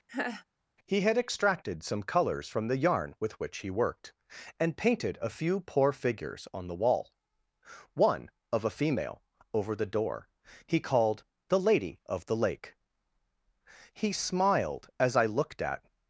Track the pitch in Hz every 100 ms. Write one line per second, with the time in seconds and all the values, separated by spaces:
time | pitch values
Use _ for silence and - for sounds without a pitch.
0 | _ 247 240 202 _ _ _ _ _ 202
1 | 196 226 240 - 202 180 - 82 - 104
2 | 101 180 135 71 - 117 113 135 165 113
3 | 73 - 110 - 78 - 98 95 104 -
4 | - _ _ - - - 165 - 220 240
5 | 101 87 110 - 160 196 - 143 139 139
6 | 123 117 73 - - 95 87 87 117 90
7 | - _ _ _ _ _ - - - -
8 | 202 85 58 _ _ 113 107 - 151 120
9 | 64 - _ _ _ 110 101 104 98 107
10 | 107 53 - _ - - - 165 - 131
11 | 110 107 _ _ _ 190 190 190 90 -
12 | - 95 - 113 107 78 - _ _ _
13 | _ _ _ _ _ _ _ - - -
14 | 214 185 - 185 196 175 82 69 - _
15 | 127 120 113 110 143 - 73 69 _ _